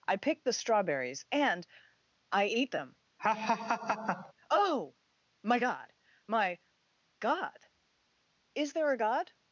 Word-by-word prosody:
I 185 - +4
pick 300 +10 -1
the 245 - +1
strawberries 145 - +1
and 260 -11 +3 0.6
I 200 +1 +5
eat 245 +5 +1
them! - - -5 1.5
Oh! 405 - +3 0.5
my 245 +3 +4
God! 245 +1 -1 0.4
my 205 -5 +2 0.6
God! - - -1 0.9
Is 290 -1 -2
there 310 -3 +2
a 265 - +2
God? 235 +9 0
230 Hz, 105 wpm, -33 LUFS, 195-280 Hz, 1.5 s, I